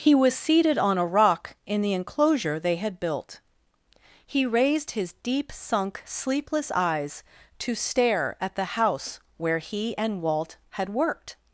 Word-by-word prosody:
He 300 -1 +8
was 260 -2 +6
seated 315 +1 +4
on 200 -1 +3
a 175 - +2
rock 195 0 +4
in 205 +1 0
the 205 -1 +1
enclosure 200 - +1
they 175 +1 0
had 200 -1 -5
built. 160 -5 -5 0.9
He 270 -2 +1
raised 275 +6 +2
his 185 -6 -4
deep 275 +4 -2
sunk, 195 -4 -3
sleepless 290 +3 -2
eyes 155 -5 -1 0.4
to 240 -1 -2
stare 235 -1 +1
at 190 0 -4
the 195 - -1
house 220 -11 0 0.2
where 165 0 0
he 210 +7 -5
and 215 -4 -2
Walt 160 0 -2
had 195 -1 -4
worked. 275 +11 -2
210 Hz, 155 wpm, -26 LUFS, 175-265 Hz, 0.9 s, He